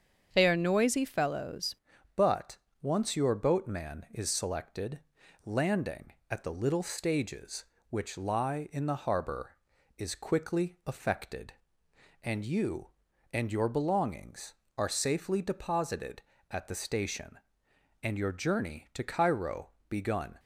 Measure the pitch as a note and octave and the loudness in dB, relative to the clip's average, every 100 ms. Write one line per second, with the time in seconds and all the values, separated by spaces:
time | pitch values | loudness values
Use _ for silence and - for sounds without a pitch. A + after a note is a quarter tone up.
0 | _ _ _ F#3+ F#3 E3+ F3 G3 B3 C4 | _ _ _ 6 6 6 4 4 4 2
1 | C4+ - D3 C#3+ - E2+ - - _ - | 0 0 0 -2 -6 -6 -8 -8 _ -20
2 | _ - F#3+ G#2 - - _ _ C3+ F3+ | _ 2 4 4 -2 -18 _ _ 0 0
3 | A3+ D3+ C#3 G#2+ C3 F#3 F#3+ F#2 D#2 D2+ | 0 2 2 4 4 2 0 -6 -6 -10
4 | - - F#2+ - F#2+ E2+ - - G2+ D3 | -10 -6 -2 0 0 -2 -4 -6 -6 -6
5 | _ _ - - - A2 E3 G3+ A#2+ - | _ _ -20 -16 -2 0 2 2 0 -6
6 | - - _ A2+ - E2+ B2+ E3+ F3 - | -14 -20 _ -6 -4 0 2 2 -2 -2
7 | E3 D#3 A2 - - - - _ _ A2 | 0 2 0 -6 -12 -12 -12 _ _ -4
8 | - - G2 A2 C3 D3 D3+ C#3+ D3 C#3+ | -4 -4 0 0 0 -2 -4 -2 -2 -2
9 | - F#2+ E2 C2 - _ _ _ _ - | 2 0 0 -6 -8 _ _ _ _ -8
10 | F#2+ - - D#3+ D#3+ E3+ F3 - - - | -8 -6 0 0 2 0 0 -4 -8 -4
11 | - F#2+ - B1+ - - _ _ _ _ | -2 -2 -4 -12 -12 -20 _ _ _ _
12 | - _ - G#2+ G#2+ F#3+ D3+ E2 - _ | -20 _ -4 -2 0 0 0 -2 -8 _
13 | _ _ _ A2+ A2+ G#2+ A2+ C#3 D3+ G3 | _ _ _ -2 0 2 2 2 2 2
14 | C#3 C2+ A#1 A1+ - _ _ - - - | 2 -2 -12 -14 -16 _ _ -2 0 2
15 | C3+ D#3+ - F#3+ F#3+ F#3 - E3+ D#3+ - | 2 0 0 0 0 -4 0 0 0 -4
16 | C2 - _ _ _ F#2 - F#2 - A2 | -6 -10 _ _ _ -8 -4 -8 -2 0
17 | G2 - - - _ _ _ _ _ _ | 0 -4 -10 -16 _ _ _ _ _ _
18 | A2+ G2+ G2 F2+ D#3 G#3 F2+ D2+ - - | -4 0 0 0 0 0 -2 -8 -12 -8
19 | - - E3+ C3 E2 G#1 - _ _ G#2 | -4 4 4 4 -2 -4 -10 _ _ -2
20 | G2+ G#2 C2 G1+ | 0 -2 -4 -12